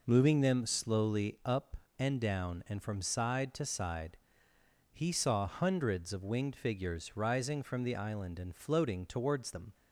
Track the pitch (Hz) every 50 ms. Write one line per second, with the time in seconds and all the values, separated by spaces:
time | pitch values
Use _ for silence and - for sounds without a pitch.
0 | _ 120 117 127 131 156 156 147 135 135 127 127 117 110 - - - 113 110 110
1 | 107 110 107 104 101 107 - _ - 127 123 139 - _ - - _ _ _ -
2 | 131 139 139 127 113 104 98 92 90 90 87 90 - - 104 101 - - 104 98
3 | 92 - - 123 117 120 127 131 135 131 - - 147 - - - 98 87 82 80
4 | 80 82 - - _ _ _ _ _ _ _ _ _ _ _ _ _ _ _ -
5 | 151 175 165 - - 139 113 101 101 87 - - 175 185 190 180 139 113 95 90
6 | 85 - 107 92 95 98 113 123 135 139 127 - - 123 107 92 92 90 85 82
7 | - - - 104 107 113 123 131 120 135 151 143 131 - 131 123 123 123 120 98
8 | 101 107 107 104 95 90 85 85 90 90 87 - - - 151 165 165 120 95 90
9 | 90 - - 127 120 143 147 135 117 - - 87 85 107 - _ _ _